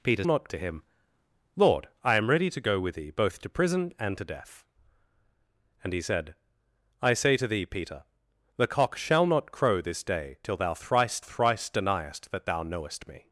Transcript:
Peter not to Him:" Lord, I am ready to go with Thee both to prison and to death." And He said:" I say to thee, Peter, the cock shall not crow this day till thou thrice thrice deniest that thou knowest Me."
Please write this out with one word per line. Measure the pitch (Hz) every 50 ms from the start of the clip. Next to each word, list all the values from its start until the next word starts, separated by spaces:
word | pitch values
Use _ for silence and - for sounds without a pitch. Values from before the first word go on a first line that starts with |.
| _
Peter | 127 117 98 -
not | 175 156 139 - -
to | - 80
Him:" | 87 90 80 80 _ _ _ _ _ _ _ _ _ _ _ _ _ _ _
Lord, | 180 202 165 92 71 - - _ _ -
I | 131 113
am | 107 107 113
ready | 147 165 190 180
to | - 143
go | 120 110 101 95
with | 92 90 82
Thee | 80 76 76
both | - - 110 95 - -
to | - -
prison | _ - 180 175 180 180 180 175 -
and | - 113 101 98
to | - 101
death." | - 78 69 - - - - _ _ _ _ _ _ _ _ _ _ _ _ _ _ _ _ _ _ _ _ _ _ _ _ -
And | 95 90
He | 87
said:" | 85 - 104 87 78 78 - _ _ _ _ _ _ _ _ _ _ _ _ _
I | - 123 120
say | - - 143 135
to | 123 131
thee, | 110 107 104 90
Peter, | - - 98 87 - - 69 - _ _ _ _ _ _ _ _ _ _
the | - 120
cock | - - 143 135 - -
shall | - - - 156 160 175
not | 175 160 147 - -
crow | - - 143 123 101 90
this | 80 87 85 - -
day | - 92 82 73 69 67 _
till | - - 101
thou | 87 92 87 80
thrice | - - - 127 123 123 117 - -
thrice | - - - - 120 117 117 110 - -
deniest | - 110 95 98 98 90 76 73 - - - -
that | - 95 _
thou | - 87 82
knowest | 80 80 87 85 78 73 - - -
Me." | - 71 - _ _